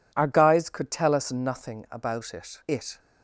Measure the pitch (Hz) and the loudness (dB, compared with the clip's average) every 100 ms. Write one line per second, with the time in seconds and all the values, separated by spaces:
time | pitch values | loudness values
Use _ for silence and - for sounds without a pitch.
0 | _ - 147 160 156 165 165 - 147 - | _ -2 2 6 8 6 2 -8 -8 0
1 | 156 147 - 127 127 123 - 110 - 120 | 2 2 -2 -4 -4 -6 -12 -14 -14 -10
2 | 120 117 113 85 - - - 135 - - | -6 -6 -8 -16 -16 -14 -6 -6 -8 -18
3 | _ _ | _ _